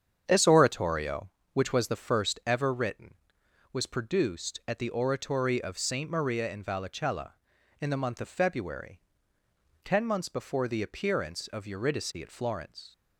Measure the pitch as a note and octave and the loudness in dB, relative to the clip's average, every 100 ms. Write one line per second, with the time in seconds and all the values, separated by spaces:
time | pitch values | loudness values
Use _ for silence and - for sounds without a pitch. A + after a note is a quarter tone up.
0 | _ _ - F#3+ - D#3+ C3+ - F2 D#2+ | _ _ 2 6 8 10 8 4 -2 0
1 | D2+ C#2 G2 _ _ - C3 B2+ A2 A2 | -2 -4 -8 _ _ 0 2 2 0 -6
2 | - A#2 G2 - - B2 C#3 B2 A2 - | 0 0 0 -4 0 0 0 0 -4 -4
3 | - - _ _ _ _ _ C3 - C3 | -20 -20 _ _ _ _ _ -6 -4 -4
4 | A2+ F#3+ B2 E2+ - - - A#2 A#2+ A2 | 0 0 0 -2 -10 -8 -8 -4 -4 0
5 | C3 C3+ - C3+ B2+ B2 F#2+ F2+ - B2+ | 0 -2 -2 0 2 0 -2 -4 -4 -4
6 | D3+ E3 C#3+ A#2 A2+ G#2 G2+ F#2+ F#2+ - | -2 -2 0 0 -2 -4 -4 -4 -4 -4
7 | D3+ F2 C#2 _ _ _ _ _ D3 C#3 | -2 -2 -8 _ _ _ _ _ -4 -2
8 | B2+ A#2+ G#2+ - F#3 C#3+ F2 C2+ - F#2 | -2 -4 -8 0 0 0 -4 -8 -10 -18
9 | _ _ _ _ _ _ _ _ - G3 | _ _ _ _ _ _ _ _ 0 2
10 | A#3 G3+ - B2 - C3+ B2+ A#2 G2+ - | 2 -2 -2 -6 -2 0 0 0 -2 -2
11 | G3 F3+ E2 F2 - A2 G2+ F#2+ B2+ C3 | 0 0 -2 -8 -8 -10 -8 -2 -2 0
12 | - F2+ D#2 - A#2+ G2 D2+ - - _ | -4 -8 -12 -4 -4 -4 -8 -16 -20 _
13 | _ | _